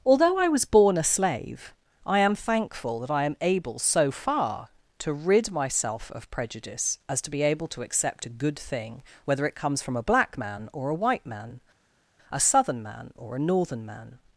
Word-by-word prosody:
Although 335 +8 +6
I 365 - +4
was 285 -7 +3
born 205 -4 +7
a 160 - 0
slave, 190 +4 0 0.3
I 200 - +3
am 200 +1 +5
thankful 210 - -3
that 125 - -9
I 145 -1 +1
am 145 0 -2
able 185 +1 -1
so 140 - +4
far - - -3 0.3
to 155 - -3
rid 195 +9 +2
myself 140 -5 -2
of - - -14
prejudice - - -4
as 135 -2 0
to - - -8
be 145 0 -4
able 155 +2 0
to 120 - -9
accept 120 - -1
a 120 0 -14
good 145 +3 -3
thing, 115 +3 -9 0.2
whether 140 0 0
it - - -11
comes 140 -2 -2
from 130 -3 -6
a 120 - -4
black - - +2
man 105 +1 -9
or 140 -1 -5
a 155 - -3
white 245 +1 0
man, 115 +3 -13 0.7
a - - -4
Southern 260 - +4
man 105 -1 -14
or 125 - -12
a 145 - -2
Northern 165 -11 -1
man. 115 +4 -16
150 Hz, 195 wpm, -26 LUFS, 125-195 Hz, 0.7 s, born